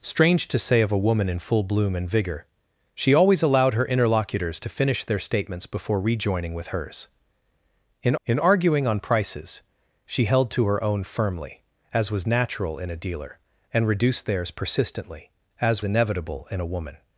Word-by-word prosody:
Strange 165 +2 +3
to - - 0
say 120 -1 +6
of 105 -1 0
a 100 - +2
woman 105 -1 +1
in 90 - -3
full 105 +6 0
bloom 105 -1 -1
and 90 0 -5
vigor, 90 -7 -2 0.5
she 135 - +3
always 185 +4 +6
allowed 130 -5 +4
her 130 +3 +1
interlocutors 110 -9 0
to - - -6
finish 135 -2 0
their 105 -3 -2
statements 95 -3 -2
before 105 -3 -3
rejoining 100 -6 -2
with 85 +2 -9
hers. - - -5 0.9
In 125 - +2
in 115 +3 0
arguing 170 -4 +4
on 110 -3 0
prices, 110 -1 -1 0.4
she 125 - +1
held 130 +2 +2
to 120 - +1
her 100 0 0
own 105 -2 -1
firmly, 95 -7 -5 0.3
as 110 -2 +1
was 100 -4 -1
natural 115 -8 -1
in 90 -1 -7
a 85 - -7
dealer, 85 +1 -8 0.3
and 115 -1 +2
reduced 120 +4 +1
theirs 90 -4 -2
persistently, - - -2 0.3
as 115 -3 +2
inevitable 100 -6 -1
in 95 - -5
a 90 - -4
woman. 85 -4 -8
105 Hz, 175 wpm, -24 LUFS, 95-120 Hz, 0.9 s, say